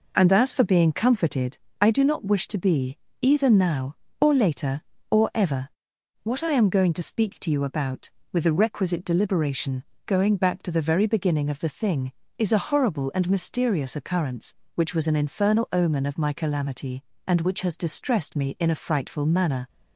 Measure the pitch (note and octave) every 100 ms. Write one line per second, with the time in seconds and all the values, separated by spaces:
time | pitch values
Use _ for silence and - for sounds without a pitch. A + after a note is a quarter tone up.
0 | _ - F3+ G3 B3+ - G#3 F3+ E3 -
1 | B3 A#3 D#3 C3+ B2+ - - _ G#3 A3+
2 | C#4 D4+ F#3+ G3+ - F#3+ G3 D3+ B2+ -
3 | - _ B3+ C#4+ C4+ G3+ F3+ C#3+ C3 -
4 | - _ D4+ C#4+ G3 - C3+ C#3 _ -
5 | _ G#3+ A3+ - F3+ C3+ C3+ _ _ _
6 | _ _ G#3+ B3+ E4 C#4 G#3 F#3+ F#3 E3
7 | - - G#3+ - - D3 C#3 D#3 C3+ C3
8 | - _ _ F3 D#3+ D#3 A3 - F3+ F3
9 | - F3 G3+ F3+ D3 C3+ C3+ C3 - -
10 | - F#3 G3+ G3+ F#3 F3+ - D#3+ D3+ E3+
11 | G#3 G#3 F#3 D#3 D3 C#3+ D#3+ - G#3+ D3
12 | C3 - - - G#3 G#3 - C#4+ B3 D3+
13 | C3+ F#3 F3 F#3+ - - B3 F3+ C3 D3
14 | - F3+ C#3+ B2 - - - - E3 E3
15 | D3+ D3+ D3 - G#3 A3 - F3+ F3 C#3+
16 | C#3 C#3+ D3+ C#3+ D3+ D3 C#3 C3+ C3+ B2+
17 | _ - - F3 E3+ F#3 F#3 - E3 -
18 | - A3+ - D3 C3+ - E3 D#3+ - D3
19 | - D3+ D3 F3 F3 C3 B2+ _ _